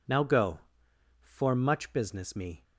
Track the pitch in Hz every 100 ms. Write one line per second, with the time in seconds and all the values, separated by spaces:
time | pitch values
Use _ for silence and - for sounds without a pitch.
0 | - 135 143 131 98 82 _ _ _ _
1 | _ _ - - 135 127 135 151 - 135
2 | 104 98 92 104 90 85 _